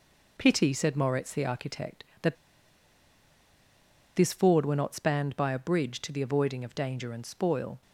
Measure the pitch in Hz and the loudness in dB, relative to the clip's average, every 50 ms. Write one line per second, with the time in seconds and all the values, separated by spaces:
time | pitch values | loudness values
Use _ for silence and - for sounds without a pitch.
0 | _ _ _ _ _ _ _ - - 262 - - - 139 127 - - 156 135 147 | _ _ _ _ _ _ _ 4 4 4 6 6 2 2 2 2 0 0 2 2
1 | 139 131 127 131 - - - 151 139 131 123 - - 143 - - - - - _ | 0 0 0 -2 -4 -4 -4 -2 -2 -2 -4 -4 -6 -10 -8 -8 -10 -10 -10 _
2 | - _ _ _ - 165 - _ _ _ _ _ _ _ _ _ _ _ _ _ | -20 _ _ _ -2 -2 -2 _ _ _ _ _ _ _ _ _ _ _ _ _
3 | _ _ _ _ _ _ _ _ _ _ _ _ _ _ _ _ _ _ _ _ | _ _ _ _ _ _ _ _ _ _ _ _ _ _ _ _ _ _ _ _
4 | _ _ _ - 180 - - - 196 185 175 156 143 143 147 143 143 - - - | _ _ _ 2 2 2 2 4 4 6 6 6 4 2 0 0 -2 -2 -6 -2
5 | - 156 147 143 143 143 127 - 143 135 131 131 131 165 175 175 143 120 123 - | 0 0 0 2 -2 -4 -2 -2 -2 -2 -2 -4 -2 0 0 0 0 -2 -6 -10
6 | - - 139 143 135 123 143 143 143 135 131 127 123 117 - - 143 131 131 123 | -10 -8 -6 -6 -2 0 2 2 2 0 -2 -6 -10 -8 -6 -4 -4 -4 -4 -6
7 | 123 120 117 117 117 - - _ 190 175 151 127 123 - - - _ _ | -8 -8 -8 -10 -12 -14 -6 _ -2 0 0 -2 -4 -8 -10 -14 _ _